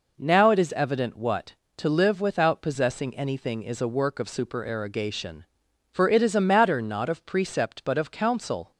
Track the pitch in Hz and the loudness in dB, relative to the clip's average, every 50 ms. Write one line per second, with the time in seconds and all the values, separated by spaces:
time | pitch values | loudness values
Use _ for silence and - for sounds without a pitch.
0 | _ _ _ - 131 151 170 190 208 220 220 190 180 143 - 117 147 123 139 127 | _ _ _ -8 0 4 6 8 8 8 6 4 2 0 0 -4 -2 -2 0 -2
1 | 127 113 - - 110 117 104 90 - - _ _ _ _ _ - - 156 151 165 | -2 -4 -4 -4 -2 -2 -2 -2 -4 -10 _ _ _ _ _ -4 -2 0 2 4
2 | 185 208 214 175 202 202 - - 160 165 156 _ - 165 139 127 131 123 - - | 4 2 2 0 -2 -2 0 2 2 2 2 _ -4 -6 -2 0 0 0 0 -2
3 | 143 127 - - 143 139 135 131 _ 131 113 113 101 117 120 - 127 117 117 135 | -8 -8 -6 -6 -4 -4 -4 -4 _ -6 -6 -6 -6 -8 -6 -4 -4 -2 0 0
4 | 139 143 - - 117 - - - 123 - - 123 - 113 113 110 107 104 104 113 | -2 -2 -2 -6 -8 -6 -4 -6 -6 -4 -6 -8 -6 -6 -6 -6 -6 -4 -4 -4
5 | 104 107 104 - - 90 82 76 85 _ _ _ _ _ _ _ _ _ _ - | -4 -4 -6 -6 -10 -10 -12 -14 -18 _ _ _ _ _ _ _ _ _ _ 0
6 | 180 - 208 226 233 226 180 214 190 190 196 214 233 196 156 123 113 107 104 104 | 2 4 4 4 2 2 2 2 2 4 6 4 4 4 2 -2 -2 -4 -4 -4
7 | 117 143 165 - _ - - 190 190 - - 147 120 - _ - _ 135 131 147 | -2 -4 -4 -6 _ -4 -2 -2 -2 -2 -2 -2 -4 -4 _ -8 _ -2 -2 -2
8 | 156 - - - 214 226 247 220 - - 117 90 82 _ _ | -2 -4 -6 -2 -2 -2 -2 -2 -4 -6 -8 -8 -8 _ _